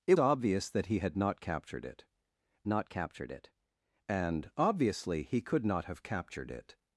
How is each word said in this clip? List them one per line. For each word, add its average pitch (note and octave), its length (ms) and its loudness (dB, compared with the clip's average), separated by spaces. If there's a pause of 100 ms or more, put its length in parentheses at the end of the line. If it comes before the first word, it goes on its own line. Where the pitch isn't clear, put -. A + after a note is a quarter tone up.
It F3+ 120 8
obvious B2 520 4
that G2 180 -2
he G#2 120 0
had E2+ 180 0
not G2 240 0
captured D2+ 440 -6
it B1+ 200 -14 (640)
not G#2 220 0
captured D#2+ 420 -6
it. - 180 -14 (600)
And, E2+ 480 0
obviously, A#2+ 680 0
he A#2 180 -2
could D3+ 240 -2
not F#2+ 200 0
have F2+ 180 -10
captured D2 480 -8
it! A#1+ 240 -14 (220)